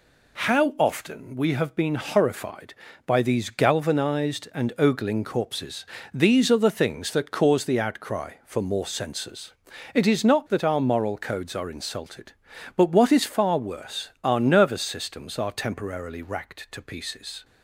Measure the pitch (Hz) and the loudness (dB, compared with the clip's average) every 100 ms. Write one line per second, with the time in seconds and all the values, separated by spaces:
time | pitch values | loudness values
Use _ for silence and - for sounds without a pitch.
0 | _ _ _ - - 262 302 - 123 - | _ _ _ -6 0 2 2 2 0 0
1 | - 156 - 127 151 139 156 - 160 143 | -14 -16 -12 -2 -2 0 -2 -2 -2 -2
2 | - 208 139 - - - - - - - | 0 2 2 -2 -12 -12 -18 -20 -20 -14
3 | - 123 120 123 107 - 127 156 151 147 | 0 2 4 0 -2 2 4 4 2 2
4 | 143 147 147 139 - 147 120 - 143 127 | 2 0 -2 -4 -10 -4 -4 4 4 4
5 | 101 110 104 123 - - 69 - - - | -2 -2 -2 -4 -4 -8 -10 -14 -14 -18
6 | - 131 180 254 233 233 220 - 131 76 | -12 2 4 4 4 4 4 2 -2 0
7 | - 151 139 - 147 143 - 123 110 - | -4 -4 -4 2 4 4 2 0 0 -6
8 | - 95 76 - _ 113 95 98 90 - | -8 -8 -8 -16 _ -4 -2 -4 -4 -8
9 | 82 73 - - - _ _ - - 262 | -8 -10 -12 -14 -20 _ _ -20 -2 0
10 | 196 202 220 302 294 185 160 151 131 117 | 2 4 4 2 2 0 2 2 2 2
11 | 107 104 - 101 90 95 90 78 - 95 | 0 -4 -6 -6 -6 -8 -8 -8 -10 -10
12 | 80 - - _ _ - - - 175 175 | -12 -18 -20 _ _ -20 -8 2 4 6
13 | 247 294 - - 196 165 104 85 - - | 6 4 2 0 2 0 -2 -10 -10 -12
14 | - _ 135 120 120 185 180 104 - - | -14 _ 0 2 6 6 6 2 -6 -8
15 | - - 73 - 101 - 117 95 101 90 | -10 -12 -10 -6 -6 -4 -6 -6 -8 -8
16 | 87 85 85 101 - - - - - 87 | -10 -12 -8 -10 -10 -20 -16 -18 -14 -12
17 | - - - - _ _ | -10 -12 -16 -16 _ _